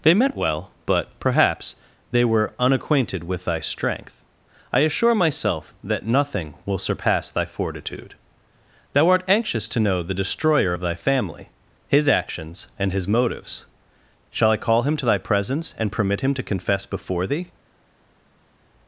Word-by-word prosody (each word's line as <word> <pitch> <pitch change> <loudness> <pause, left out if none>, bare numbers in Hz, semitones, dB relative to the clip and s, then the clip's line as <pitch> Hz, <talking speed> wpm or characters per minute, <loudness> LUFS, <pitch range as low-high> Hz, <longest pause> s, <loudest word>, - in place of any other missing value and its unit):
They 160 - +8
meant 265 +8 +3
well, 80 +4 -2 0.2
but, - - 0
perhaps, - - +2 0.3
they 120 0 +3
were 110 -2 +2
unacquainted 130 - +1
with 90 +1 -5
thy 85 -2 0
strength. 80 - -4 0.5
I - - +5
assure 195 +11 +3
myself 145 - 0
that - - -2
nothing 115 - 0
will 100 -2 -2
surpass - - 0
thy - - -1
fortitude. - - -7 0.8
"Thou 150 +5 +5
art 185 0 +4
anxious 190 - +2
to - - -1
know 100 -5 +2
the 90 +3 -4
destroyer 95 - +2
of 90 0 -3
thy 85 -1 -1
family, 125 - -2 0.3
his 145 +1 +3
actions, 85 -8 -1
and 95 -1 0
his 95 -1 -2
motives. 120 +2 0 0.7
Shall 110 - +3
I 110 - +4
call 115 +1 +2
him 150 +3 +1
to 125 - -3
thy - - +4
presence, 120 +10 0
and 110 -3 -1
permit 100 -3 0
him 135 +1 +2
to 130 - -5
confess 100 0 -1
before 90 0 -3
thee? 170 - -3
110 Hz, 155 wpm, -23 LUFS, 95-145 Hz, 0.8 s, They